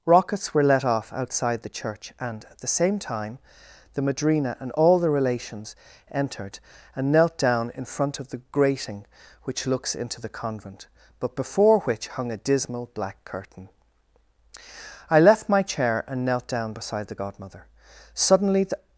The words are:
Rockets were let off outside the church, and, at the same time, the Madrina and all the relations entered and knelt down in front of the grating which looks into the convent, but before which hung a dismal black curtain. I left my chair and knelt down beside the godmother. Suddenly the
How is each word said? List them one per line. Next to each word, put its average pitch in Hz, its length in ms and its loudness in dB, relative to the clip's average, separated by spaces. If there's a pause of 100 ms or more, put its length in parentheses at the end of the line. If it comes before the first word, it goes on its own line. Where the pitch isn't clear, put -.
Rockets 180 460 4
were 151 120 4
let 135 200 4
off 113 300 0
outside 120 480 -4
the - 160 -12
church, - 420 -8
and, 113 260 -8
at - 120 -20
the - 100 -10
same 190 300 0
time, 110 400 -6 (560)
the 139 80 -4
Madrina 139 580 0
and 127 120 -8
all 170 260 6
the 170 140 2
relations 123 640 -2 (360)
entered 135 480 -6 (360)
and 139 160 -2
knelt 160 260 4
down 120 380 0
in 135 100 -8
front 143 340 -6
of 131 100 -12
the 123 120 -10 (100)
grating 135 540 0 (380)
which - 240 -6
looks 127 260 -2
into - 260 -8
the 113 100 -10
convent, 107 580 -10 (320)
but 123 160 -4
before 202 460 4
which - 260 -4
hung 120 240 -6
a 113 60 -6
dismal 123 580 -2
black 98 300 -6
curtain. 95 440 -12 (1400)
I 160 100 6
left 208 300 6
my 202 120 4
chair 123 460 0
and 127 180 -4
knelt 123 220 -2
down 113 260 -4
beside 107 340 -8
the - 120 -12
godmother. 98 500 -12 (460)
Suddenly 196 520 2
the - 140 -8 (200)